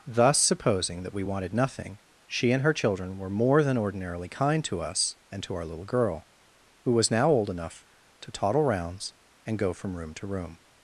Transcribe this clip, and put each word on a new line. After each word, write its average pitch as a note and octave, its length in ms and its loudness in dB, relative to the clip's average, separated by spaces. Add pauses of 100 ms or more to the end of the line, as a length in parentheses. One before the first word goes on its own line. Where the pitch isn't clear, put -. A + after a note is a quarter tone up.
Thus A#2+ 320 4
supposing F#2 640 2
that F#2 100 -8
we G2 100 -4
wanted F#2+ 320 -4
nothing, A2+ 460 -2 (260)
she - 260 2
and C3 100 2
her D#3 120 4
children F#2+ 440 0
were F#2+ 120 -8
more C3 340 4
than C3 140 2
ordinarily F#2 500 -4
kind D3 380 0
to F2+ 140 -4
us - 360 -4 (140)
and G2+ 140 -8
to G2 100 -8
our E2+ 120 -6
little E2 200 -10
girl, G2+ 420 0 (560)
who B2+ 80 2
was A2+ 180 4
now A#2+ 200 4
old G#2+ 200 2
enough E2+ 360 -8 (360)
to - 100 -14
toddle A#2+ 320 2
rounds F#2 500 -2 (320)
and A2 120 -2
go F#2+ 160 0
from F#2+ 220 -8
room D#2+ 200 -10
to - 100 -12
room. F2+ 320 -8 (260)